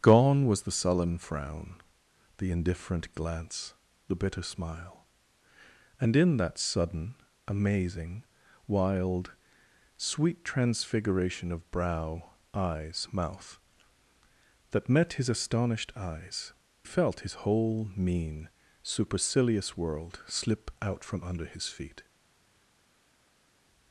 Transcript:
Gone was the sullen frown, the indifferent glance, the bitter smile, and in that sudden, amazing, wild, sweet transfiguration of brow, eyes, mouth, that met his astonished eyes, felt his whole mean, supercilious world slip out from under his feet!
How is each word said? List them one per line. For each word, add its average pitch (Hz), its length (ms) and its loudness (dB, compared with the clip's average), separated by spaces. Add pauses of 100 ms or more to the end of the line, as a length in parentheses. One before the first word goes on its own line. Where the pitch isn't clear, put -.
Gone 135 460 8
was 104 160 2
the 92 80 -4
sullen 87 480 2
frown, 78 600 -8 (600)
the 92 100 -2
indifferent 87 640 -2
glance, 82 640 -8 (320)
the 95 80 0
bitter 95 260 -2
smile, 85 640 -10 (960)
and 113 160 4
in 160 220 6
that 85 200 -2
sudden, 85 560 -2 (340)
amazing, 98 800 0 (420)
wild, 92 680 0 (640)
sweet - 460 0
transfiguration 104 1080 0
of 82 180 -6
brow, 85 640 -2 (200)
eyes, 82 600 -2
mouth, 90 480 -4 (1120)
that - 180 0
met 156 260 4
his 127 140 0
astonished 117 680 0
eyes, 90 560 -10 (280)
felt 147 380 0
his - 140 -8
whole 110 640 0
mean, 82 540 -2 (320)
supercilious - 960 0
world 82 480 -6
slip - 460 -4 (100)
out 101 220 -4
from 90 180 -6
under 87 240 -6
his - 220 -10
feet! - 340 -12 (1900)